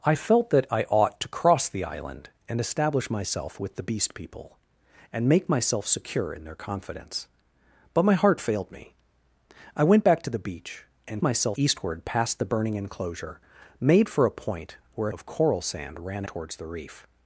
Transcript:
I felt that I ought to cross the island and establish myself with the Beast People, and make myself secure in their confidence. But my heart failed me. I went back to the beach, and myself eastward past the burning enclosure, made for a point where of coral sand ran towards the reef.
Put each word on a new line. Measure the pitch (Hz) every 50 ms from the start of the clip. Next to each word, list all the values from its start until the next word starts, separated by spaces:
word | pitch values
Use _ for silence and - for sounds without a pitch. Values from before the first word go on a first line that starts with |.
| -
I | 151 156
felt | - - - 220 240 233 -
that | - 139 131 -
I | 113 110 104 -
ought | 104 107 104 - - _
to | -
cross | - - - - 170 170 139 - -
the | - 98 90
island | 76 76 76 73 69 67 69 78 - _ _ _ -
and | 113 117
establish | 117 - - - 151 156 143 131 - -
myself | 113 104 95 - - 90 - 80 - -
with | 101 98 _
the | - 95
Beast | 110 113 104 - - -
People, | - 85 - - - 95 - - _ _ _ _ _ _ _ _ - - _ -
and | 113 117 131
make | 151 190 185
myself | - 156 123 - - - 104 -
secure | - - - _ - - 135 98 78 78
in | 78 78
their | 78 80
confidence. | - - - 101 95 - - 85 - - - - - - _ _ _ _ _ _ _ _ _ _ _ _ _ _
But | 165 180
my | 208 196
heart | 165 - 202 165 -
failed | - - 107 101 90 _
me. | - - - - _ _ _ _ _ _ _ _ _ _ _ _ - - - - _
I | - 151
went | 160 202 220 -
back | 196 165 - -
to | 135
the | 117 107
beach, | - 104 90 80 _ - - - - _ _ _ _
and | - 110 104
myself | - - 120 - - 113 101
eastward | - 139 143 - - - 87 82 87 -
past | - - 117 117 - -
the | _ 113
burning | 92 - 110 110 110 107
enclosure, | 101 98 98 - - 95 87 85 - 87 78 76 - _ _ _ - - - _ _
made | 123 135 165 202 226
for | - - - 131
a | 104 - -
point | - - 98 82 78 - - - _ _ _
where | - 110 107
of | 90 87 -
coral | - - - 160 156 110 87
sand | - - - 85 73 67 - -
ran | 85 92 98 101 98
towards | 90 - 85 80 80 -
the | - 82
reef. | 80 85 82 76 78 - - - _ _ _ _